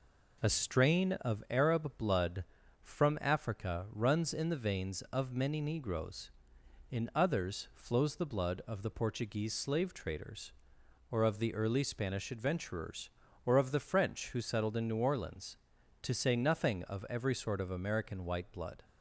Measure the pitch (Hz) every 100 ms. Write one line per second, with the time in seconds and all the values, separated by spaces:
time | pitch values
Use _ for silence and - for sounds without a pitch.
0 | - _ _ - 107 - - 131 135 175
1 | 185 - 120 107 - 123 151 165 151 -
2 | 107 92 85 92 - - - _ - -
3 | 147 151 139 151 - 107 95 85 101 107
4 | 120 160 165 - 165 156 110 95 95 92
5 | - 131 131 127 135 151 147 160 120 82
6 | 87 - - - - - - - - 120
7 | 117 147 180 123 90 - - - - 120
8 | 147 - 156 110 90 90 - 104 104 -
9 | 113 - 104 104 107 - - 151 180 -
10 | - 78 - 101 - - - - - -
11 | - 117 110 104 113 107 110 127 139 -
12 | 98 98 - 117 127 170 - 90 82 -
13 | - _ - - - 131 131 143 - 196
14 | 147 - - 123 - 113 107 113 113 110
15 | 123 143 85 90 - - _ _ _ _
16 | - 123 135 120 135 160 147 95 90 98
17 | - 120 131 120 - 98 92 92 98 110
18 | - 95 87 90 90 90 85 - - _